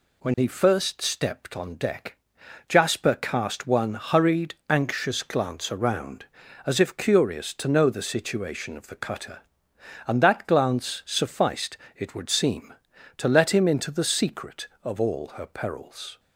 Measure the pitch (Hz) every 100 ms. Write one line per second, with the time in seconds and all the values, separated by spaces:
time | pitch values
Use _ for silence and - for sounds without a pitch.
0 | _ _ 131 127 123 - 185 190 - -
1 | - - 120 - - - 90 82 - 73
2 | - _ _ _ - - _ 170 160 -
3 | 151 117 - 127 107 - - 120 113 107
4 | - 165 165 165 165 - - 151 135 -
5 | - - - 131 92 82 - 95 117 95
6 | 69 - - - - - - 131 175 -
7 | - 196 117 78 - - 135 147 147 101
8 | - 113 - 110 90 73 - 76 - -
9 | - - - 82 _ _ _ _ - -
10 | - 120 170 - - 160 131 127 - -
11 | - - 139 - 156 71 - - - -
12 | 98 104 90 - 147 87 - - _ _
13 | - - 127 143 165 196 185 139 - 147
14 | 156 - 196 - - - - _ 123 104
15 | 113 73 76 - 82 - 104 71 - -
16 | - - _